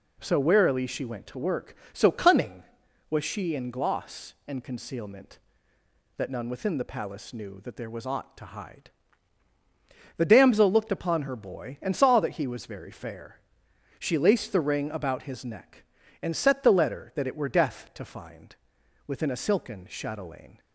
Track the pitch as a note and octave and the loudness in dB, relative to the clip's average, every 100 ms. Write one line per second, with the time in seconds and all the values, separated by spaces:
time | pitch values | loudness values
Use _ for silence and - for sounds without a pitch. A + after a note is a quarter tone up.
0 | _ _ - E3 C#3 G#3 F3 C3 B2+ - | _ _ -2 2 4 6 6 2 -2 -6
1 | A#2+ G#2+ - C3+ D#3+ E3 - - - - | -8 -8 -10 -6 -2 -4 -6 -20 -20 2
2 | G3 - F4 D4+ A2+ F#2 - _ _ _ | 2 6 4 4 0 -10 -20 _ _ _
3 | _ D3+ - - F3+ C#3+ B2 A#2 E3 B2 | _ -2 -2 -4 -2 -2 -4 -2 -2 -2
4 | - - - _ - C3+ C3 B2 - B2+ | -6 -18 -18 _ -10 -8 -6 -8 -6 -8
5 | G#2 G2 - - _ _ _ _ _ _ | -8 -12 -18 -20 _ _ _ _ _ _
6 | _ - B2+ B2+ A#2 B2 G#3 D3+ B2 C3 | _ -6 -4 -4 -4 -4 -2 -2 -4 -6
7 | G#2 G2+ - A2+ G2+ F#2+ B2 A2+ A2+ A2+ | -8 -8 -12 -10 -10 -10 -12 -10 -8 -8
8 | A#2 C3 - - F#2+ G2+ - - - _ | -6 -6 -8 -18 -14 -14 -14 -18 -20 _
9 | _ _ _ _ _ _ _ _ _ - | _ _ _ _ _ _ _ _ _ -20
10 | - - D#3+ B3 C4+ G#3 G3+ G#3+ A3 G3 | -20 -2 6 8 8 6 6 4 2 -4
11 | F#3 E3 C3+ B2 G2+ F2 G2 D3 F#3+ F#3 | 0 -2 -2 -8 -8 -10 -12 -6 -4 4
12 | C4+ B3 E3 - C3+ A#2+ - G2+ E2+ - | 6 6 2 -2 -4 -6 -8 -12 -12 -10
13 | A#2 G2 D#2 - _ _ _ _ _ _ | -10 -10 -14 -20 _ _ _ _ _ _
14 | - D#3+ E3 A#3 - F#3 C#3+ D3 C#3+ D3+ | -2 4 6 4 2 0 2 0 -2 -4
15 | C#3 C3 C#3+ B2+ B2 G#2 - - _ _ | -4 -4 -6 -8 -8 -10 -14 -20 _ _
16 | _ _ E3 D#3 C#4 C#4 B3 F#3+ C#3 F#2 | _ _ -6 2 2 4 4 6 4 -2
17 | - - C3 - C#3 E3+ C#3 - - - | -8 -4 -4 -4 0 2 2 -2 -18 -16
18 | F2 A2 E2 D#2+ G2 - _ _ _ _ | -12 -12 -14 -18 -20 -20 _ _ _ _
19 | - C3+ D3 B2+ - G3 - G2 F2+ - | -8 -4 -2 -2 0 0 -2 -14 -12 -10
20 | B2 G#2+ F2+ D#2 - - _ | -8 -8 -10 -14 -18 -20 _